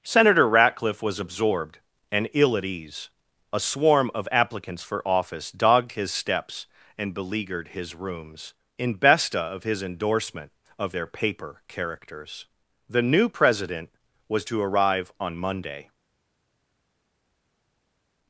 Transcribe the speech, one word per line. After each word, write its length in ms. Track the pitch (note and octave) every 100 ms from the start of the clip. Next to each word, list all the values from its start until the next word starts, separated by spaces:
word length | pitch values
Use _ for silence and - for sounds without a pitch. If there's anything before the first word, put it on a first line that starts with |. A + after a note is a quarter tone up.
Senator 460 | - A#3 A3 F3 B2
Ratcliffe 540 | A2+ A#2+ - A2+ G2+
was 160 | G#2+ G2
absorbed 580 | F2+ - A2 F2+ D#2 - _ _ _
and 160 | G#2 A2
ill 240 | C#3+ C#3+ G#2+
at 80 |
ease. 440 | F#2+ F2+ D#2 - - _ _ _ _
A 60 | G#2+
swarm 500 | - C#3 D#3 C#3+ B2
of 120 | A2+ G2
applicants 500 | B2 A#2+ G#2+ - F2
for 260 | - G2+ G2
office 440 | F#2 F2+ E2 -
dogged 400 | - A2+ B2 A#2+
his 200 | A2+ F#2+
steps 540 | - - F2+ - - - _ _ -
and 160 | G2+
beleaguered 560 | F#2 F#2 G#2+ G2 F2+ D#2+
his 240 | - E2+
rooms 640 | E2 F#2+ E2+ D#2 D#2 - _ _ -
in 180 | B2 G2
besta 420 | C#3 D#3 - F#2+
of 240 | E2 F#2+
his 200 | A2 G#2
endorsement 680 | F#2+ F2 G#2 A2 - E2 D2+ _ _ -
of 160 | G2
their 140 | F2+ E2
paper 560 | - A2 F#2 D#2 C#2 -
characters. 800 | - E2+ D#2+ - D2+ D2+ - - _ _ _ _
The 140 | A#2+
new 260 | A#2+ D#3+ A#3
President 600 | - C#3+ G#2 F#2 E2 E2 _ _ _ _
was 160 | G#2+
to 160 | - A2+
arrive 520 | G2+ G2+ G2 F#2+ F2+ _
on 160 | F#2 E2
Monday. 540 | F#2 F#2+ D2 C#2+ C#2+ _ _ _ _ _ _ _ _ _ _ _ _ _ _ _ _ _ _ _ _ _ _ _